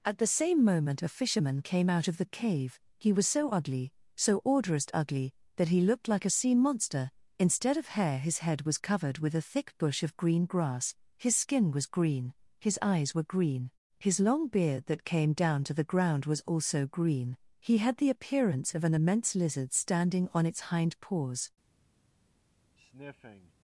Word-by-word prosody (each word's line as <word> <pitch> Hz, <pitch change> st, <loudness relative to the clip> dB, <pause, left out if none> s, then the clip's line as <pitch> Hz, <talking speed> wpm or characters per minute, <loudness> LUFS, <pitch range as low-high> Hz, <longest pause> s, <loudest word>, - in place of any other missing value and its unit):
At 205 Hz, -1 st, -2 dB
the 225 Hz, -, +2 dB
same 315 Hz, -, +4 dB
moment 155 Hz, -8 st, +2 dB
a 165 Hz, -, -2 dB
fisherman 150 Hz, -, 0 dB
came 180 Hz, +4 st, +1 dB
out 175 Hz, -2 st, +1 dB
of 180 Hz, -3 st, -2 dB
the 185 Hz, -, -2 dB
cave; 175 Hz, -, -4 dB, 0.2 s
he 215 Hz, -2 st, +2 dB
was 200 Hz, -1 st, +3 dB
so 295 Hz, -, +2 dB
ugly, 135 Hz, -7 st, -3 dB, 0.2 s
so 205 Hz, -3 st, +3 dB
orderest 190 Hz, -, +1 dB
ugly, 140 Hz, -4 st, -2 dB, 0.2 s
that 180 Hz, 0 st, +2 dB
he 180 Hz, -, +5 dB
looked 230 Hz, +6 st, +2 dB
like 210 Hz, -2 st, 0 dB
a 195 Hz, -, +1 dB
sea 250 Hz, +8 st, +4 dB
monster. 230 Hz, -, +1 dB, 0.3 s
Instead 245 Hz, -, +3 dB
of 320 Hz, -, -4 dB
hair 165 Hz, -11 st, -1 dB
his 160 Hz, +2 st, -1 dB
head 155 Hz, -3 st, -3 dB
was 155 Hz, -2 st, 0 dB
covered 155 Hz, -9 st, -2 dB
with 155 Hz, 0 st, -2 dB
a 160 Hz, -2 st, -3 dB
thick 280 Hz, +1 st, -5 dB
bush 155 Hz, 0 st, -1 dB
of 155 Hz, -, -6 dB
green 170 Hz, 0 st, +2 dB
grass, 155 Hz, -8 st, -2 dB, 0.2 s
his 245 Hz, -3 st, +2 dB
skin 225 Hz, -, +3 dB
was 140 Hz, -1 st, -2 dB
green, 140 Hz, -8 st, -1 dB, 0.3 s
his 210 Hz, -3 st, 0 dB
eyes 160 Hz, -9 st, +1 dB
were 160 Hz, -1 st, -1 dB
green, 140 Hz, -9 st, -2 dB, 0.3 s
his 195 Hz, -2 st, +1 dB
long 270 Hz, +10 st, +3 dB
beard 160 Hz, -, 0 dB
that 155 Hz, -1 st, -3 dB
came 155 Hz, -3 st, +1 dB
down 155 Hz, -4 st, +1 dB
to 150 Hz, -, -5 dB
the 155 Hz, 0 st, -3 dB
ground 170 Hz, -7 st, +1 dB
was 150 Hz, -2 st, -1 dB
also 155 Hz, -4 st, -1 dB
green. 135 Hz, -6 st, -2 dB, 0.2 s
He 230 Hz, -1 st, +2 dB
had 240 Hz, +3 st, +1 dB
the 285 Hz, -2 st, +3 dB
appearance 240 Hz, -, -1 dB
of 165 Hz, 0 st, -3 dB
an 160 Hz, -1 st, +3 dB
immense 185 Hz, +9 st, +2 dB
lizard 140 Hz, -7 st, -2 dB
standing 180 Hz, 0 st, +1 dB
on 165 Hz, -1 st, +3 dB
its 165 Hz, +2 st, -4 dB
hind 165 Hz, -2 st, -1 dB
paws. 135 Hz, -10 st, -4 dB
170 Hz, 180 wpm, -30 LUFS, 145-205 Hz, 0.3 s, he